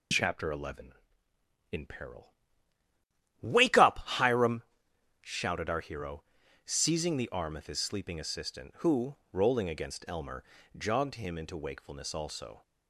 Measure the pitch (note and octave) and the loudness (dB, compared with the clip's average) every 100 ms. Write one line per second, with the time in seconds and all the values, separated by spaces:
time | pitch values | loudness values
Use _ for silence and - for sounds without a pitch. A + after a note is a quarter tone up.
0 | _ - F#2 - D#2+ D2 C#2+ C#2 C2 - | _ 2 2 0 -2 -2 -6 -8 -16 -20
1 | _ _ _ _ _ _ _ E2+ - - | _ _ _ _ _ _ _ -8 -8 -12
2 | C2 A#1+ - _ _ _ _ _ _ _ | -12 -14 -20 _ _ _ _ _ _ _
3 | _ _ _ _ G#2+ G#3 B3 - D3 - | _ _ _ _ 2 4 8 10 8 6
4 | - - B2+ A#2+ A#2+ A#2 - _ _ _ | -6 2 4 6 4 2 -6 _ _ _
5 | _ _ - - G2 F2 D#2+ E2 - D2 | _ _ -10 -4 -2 -2 -2 -4 -4 -8
6 | D2 D2 _ _ _ _ - - - E3 | -8 -10 _ _ _ _ -4 0 2 2
7 | F3 C#3+ A#2+ F#2 D#2+ D#2 - D2 - G2+ | 0 -2 -2 -2 -4 -6 -8 -6 -4 -4
8 | F#2 E2 D2 - D2+ - C2 - E3+ C3+ | -6 -8 -6 -6 -8 -10 -16 -2 2 2
9 | B2+ C#3+ _ F2+ G#2+ B2+ F2+ D#2 C#2 - | -2 -10 _ 2 4 4 0 -4 -6 -8
10 | - E2+ C#2 B1+ - - - - F#2 A#2 | -8 -6 -6 -10 -14 -20 -20 -6 0 0
11 | C#3 A2+ F#2 E2 D#2+ F2 C#2+ C2+ - C#2+ | 0 -4 -6 -6 -6 -6 -6 -8 -12 -10
12 | C2+ D#2+ D2 - A#1 G#1+ _ _ | -6 -6 -6 -8 -12 -14 _ _